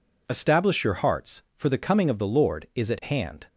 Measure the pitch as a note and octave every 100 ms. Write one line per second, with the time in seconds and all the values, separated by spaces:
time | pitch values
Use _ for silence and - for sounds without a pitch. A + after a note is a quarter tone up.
0 | _ _ - B2+ - D#3 G3 E3 A2+ F#2
1 | C3+ D#2 - - _ _ D3 B2+ - G#3
2 | E3+ G#2 G2+ B2+ A#2 D#2 - - A2 A2+
3 | - C#3+ E2 - -